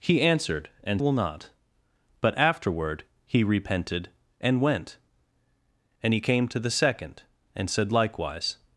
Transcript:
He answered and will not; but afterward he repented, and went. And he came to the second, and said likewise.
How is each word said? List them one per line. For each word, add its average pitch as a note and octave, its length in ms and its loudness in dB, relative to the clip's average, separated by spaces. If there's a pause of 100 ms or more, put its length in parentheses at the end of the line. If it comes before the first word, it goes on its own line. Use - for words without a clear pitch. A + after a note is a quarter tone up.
He E3+ 160 4
answered D3+ 500 0 (140)
and G2+ 180 0
will C#3+ 160 2
not; E2+ 380 -4 (720)
but A2+ 160 2
afterward E2+ 680 0 (200)
he A#2 200 2
repented, F#2+ 640 -2 (320)
and B2+ 200 2
went. C3+ 360 -2 (1040)
And A2+ 100 2
he A2 60 0
came B2 300 2
to B2+ 100 -6
the A#2 120 -4
second, - 520 -2 (320)
and F#2+ 160 -4
said G#2 220 0
likewise. F2 640 -2 (200)